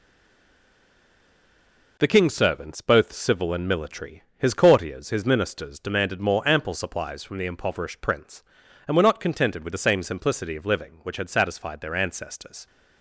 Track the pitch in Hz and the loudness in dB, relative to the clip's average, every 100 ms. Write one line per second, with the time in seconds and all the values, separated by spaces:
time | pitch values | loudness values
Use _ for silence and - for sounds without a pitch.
0 | _ _ _ _ _ _ _ _ _ _ | _ _ _ _ _ _ _ _ _ _
1 | _ _ _ _ _ _ _ _ _ _ | _ _ _ _ _ _ _ _ _ _
2 | 147 214 170 - 98 73 76 - - 117 | 6 6 6 4 2 2 -8 -8 6 6
3 | - - - 95 87 87 92 87 76 - | 6 -4 -2 0 0 -2 0 -2 -4 -12
4 | 80 80 _ _ 131 - 175 127 82 65 | -14 -16 _ _ -2 6 8 8 4 -12
5 | - 107 104 127 90 - 80 76 101 101 | -6 -4 0 0 0 -6 -14 -10 -4 -2
6 | 98 92 101 101 143 151 101 85 87 92 | -2 -2 0 0 2 0 0 -8 -6 -6
7 | 76 71 - 95 90 87 98 90 82 - | -8 -10 -12 -8 -8 -6 -6 -6 -10 -6
8 | - 73 - - _ _ _ _ - 156 | -6 -6 -10 -20 _ _ _ _ -2 4
9 | 208 214 175 - 127 90 80 92 - 98 | 4 2 -4 -2 -2 -2 -8 -2 0 0
10 | 87 95 143 - 82 78 98 98 73 82 | -2 -4 -4 -4 -6 -8 -2 -2 -4 -12
11 | 92 87 92 120 90 - 80 76 78 87 | -10 -8 -4 -2 -2 -4 -12 -10 -6 -4
12 | 95 - - - - - - _ _ _ | -4 -6 -12 -16 -16 -20 -20 _ _ _